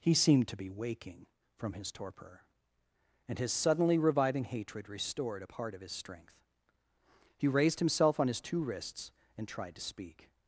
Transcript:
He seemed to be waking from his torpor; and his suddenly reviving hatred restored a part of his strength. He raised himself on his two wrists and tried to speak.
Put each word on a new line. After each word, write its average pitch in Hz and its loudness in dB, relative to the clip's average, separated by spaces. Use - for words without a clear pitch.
He 165 6
seemed 135 6
to 104 -10
be 95 -8
waking 101 -10
from 101 -6
his 98 -10
torpor; 92 -14
and 123 -4
his 123 -2
suddenly 170 4
reviving 139 2
hatred 107 -8
restored 104 -6
a 95 -10
part 110 -8
of 92 -14
his 92 -14
strength. - -14
He 143 2
raised 143 2
himself 156 4
on 131 2
his 117 -2
two 175 -4
wrists - -8
and 110 -8
tried 87 -8
to - -16
speak. - -12